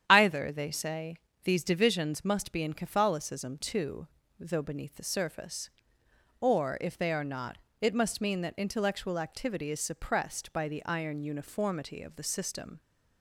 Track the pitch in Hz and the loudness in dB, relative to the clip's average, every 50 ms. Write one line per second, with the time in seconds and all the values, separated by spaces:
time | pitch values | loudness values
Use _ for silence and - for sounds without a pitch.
0 | _ - 196 202 214 196 160 143 - 147 147 151 147 156 147 - - 160 160 160 | _ 10 10 10 10 8 4 0 -4 -4 -4 -4 -6 -4 -4 -4 -4 -4 -4 -4
1 | 160 160 165 - _ _ _ _ - - 185 175 - - 180 170 220 233 190 180 | -6 -8 -12 -14 _ _ _ _ 2 2 2 2 4 2 4 6 6 6 6 4
2 | 156 151 151 - - 190 202 196 - - - 170 160 156 160 - - - - 208 | 0 0 -2 -2 0 0 0 0 0 -4 -4 -2 -2 -2 -4 -6 -8 -2 2 4
3 | 214 214 165 151 - - 139 135 - 127 135 151 - - - 214 156 135 - 60 | 4 4 2 0 -4 -6 -8 -6 -6 -8 -6 -6 -6 -2 -2 -2 -2 -2 -6 -8
4 | 165 - _ _ _ _ _ _ 170 160 170 156 147 156 143 143 135 139 - - | -12 -14 _ _ _ _ _ _ -6 -2 -2 -2 -2 -2 -6 -6 -6 -10 -12 -10
5 | 170 - - 202 180 156 - - - 170 - - - - _ _ _ _ _ _ | -6 -4 -2 -2 -2 -2 -4 -10 -12 -10 -10 -10 -10 -12 _ _ _ _ _ _
6 | _ _ _ _ _ _ _ _ - 254 240 170 143 131 139 - - 175 - - | _ _ _ _ _ _ _ _ 4 4 4 4 4 0 -2 -2 -4 -4 -2 0
7 | 175 170 160 151 147 139 135 127 123 120 - - _ _ _ _ 208 220 196 240 | 0 0 2 0 0 -2 -4 -4 -6 -6 -8 -12 _ _ _ _ 0 2 4 4
8 | 233 - - - 214 202 196 180 175 160 - - 202 196 - 226 202 196 196 - | 2 2 2 -2 0 0 0 0 -2 -4 -4 -4 -6 -2 0 2 2 2 0 0
9 | - 196 180 170 160 160 - - - 262 208 160 151 147 151 151 - - 156 _ | -4 -4 -2 -2 -4 -4 -8 -6 -4 -4 -2 -2 -4 -4 -4 -4 -4 -6 -6 _
10 | - - 233 190 - 160 - - - - _ 165 156 151 151 147 - - 170 165 | -4 0 0 0 0 -2 -8 -10 -10 -6 _ -4 -2 -2 -4 -6 -4 -2 -2 -2
11 | 160 156 147 147 147 147 147 143 143 - - - 208 202 185 156 - - - - | -2 -2 -4 -4 -4 -4 -4 -6 -8 -6 -4 -2 0 0 0 -2 -6 -8 -10 -10
12 | - - 156 - 143 - - - 175 - - - - - - 160 _ _ _ _ | -12 -12 -12 -8 -6 -4 -4 -4 -4 -6 -6 -8 -10 -10 -14 -18 _ _ _ _
13 | _ _ _ _ | _ _ _ _